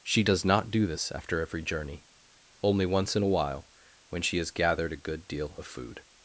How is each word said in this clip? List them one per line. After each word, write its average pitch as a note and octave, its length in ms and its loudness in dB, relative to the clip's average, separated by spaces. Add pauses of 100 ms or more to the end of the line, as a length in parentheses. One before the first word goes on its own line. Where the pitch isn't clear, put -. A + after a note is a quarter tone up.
She - 200 2
does G2 220 4
not G2 280 4
do G#2+ 160 2
this D#2 240 -4
after D#2+ 300 -4
every E2 200 -4
journey; D2+ 440 -6 (560)
only G2+ 240 4
once F#2+ 300 2
in G#2 80 2
a G2+ 60 2
while, D2 400 0 (420)
when F2 120 -4
she - 160 -2
has E2+ 140 -2
gathered E2 420 0
a D#2 40 -8
good D#2 300 -8
deal D2 300 -6
of - 80 -14
food. - 360 -12 (240)